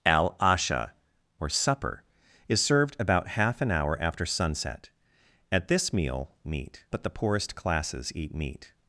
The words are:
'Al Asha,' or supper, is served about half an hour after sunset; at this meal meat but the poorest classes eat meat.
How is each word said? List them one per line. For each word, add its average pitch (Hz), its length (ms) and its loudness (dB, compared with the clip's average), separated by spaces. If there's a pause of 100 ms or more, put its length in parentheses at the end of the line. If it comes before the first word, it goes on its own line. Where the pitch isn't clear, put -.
'Al 82 380 6
Asha,' 87 500 2 (480)
or 76 100 -4
supper, - 540 -2 (440)
is 107 140 2
served 143 380 2
about 92 300 2
half 113 320 0
an 131 100 0
hour 76 300 0
after 82 240 -2
sunset; - 640 -4 (640)
at 92 160 0
this - 260 0
meal 69 380 -2 (140)
meat 73 420 -8
but - 160 -6
the 92 60 -4
poorest 104 440 -2
classes 76 600 -4
eat 78 200 -6
meat. 73 380 -8 (160)